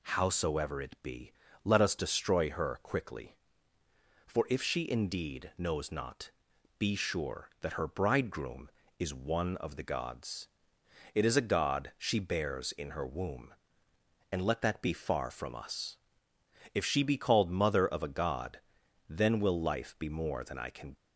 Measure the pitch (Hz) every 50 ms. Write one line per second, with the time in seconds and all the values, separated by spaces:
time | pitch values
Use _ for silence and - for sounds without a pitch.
0 | _ - - 90 92 95 - - - 80 76 76 76 73 71 69 69 65 - _
1 | - 65 64 62 - - _ _ _ - - - _ 98 110 107 107 98 - -
2 | 92 - - - - - 95 87 80 73 69 - 80 69 60 - _ - - -
3 | - - 60 58 - 85 - _ _ _ _ _ _ _ _ _ _ _ _ _
4 | _ _ _ _ _ - - 117 - - 127 131 - - - 175 165 - 123 113
5 | 104 90 95 90 82 73 67 64 - - - - 87 85 80 76 135 - 175 151
6 | 123 123 - _ - - _ _ _ _ _ _ _ _ _ _ 107 104 101 92
7 | - - - 90 76 65 55 - - - _ _ - 80 - - 82 76 _ -
8 | 95 104 123 139 131 104 - 78 71 64 60 60 62 - _ _ _ _ _ _
9 | 87 76 67 65 65 71 80 85 87 92 92 - - 80 71 69 73 - 71 64
10 | 62 62 62 62 - - - - - _ _ _ _ _ _ _ _ _ - -
11 | - - _ 107 107 113 117 139 123 101 98 85 78 69 69 71 71 - - _
12 | - - - 107 95 85 92 82 76 71 67 65 65 - - - 73 73 73 76
13 | 69 64 65 85 92 82 69 62 58 - - _ _ _ _ _ _ _ _ _
14 | _ _ _ _ _ _ - 92 92 104 113 - - 110 104 - - 92 80 -
15 | - - 90 76 65 60 - - - 67 60 57 53 - - - - - - _
16 | _ _ _ _ _ _ _ _ _ _ _ - - - _ 101 - - - 143
17 | 139 139 143 - - - 117 107 98 85 87 92 101 107 101 98 92 - - 85
18 | 82 73 71 - 85 85 71 62 62 60 - - _ _ _ _ _ _ _ _
19 | _ - 80 87 107 110 113 107 101 98 90 85 80 80 73 65 - - - _
20 | 80 76 76 80 80 78 69 62 62 - 73 64 60 64 - - - 147 64 _
21 | _ _ _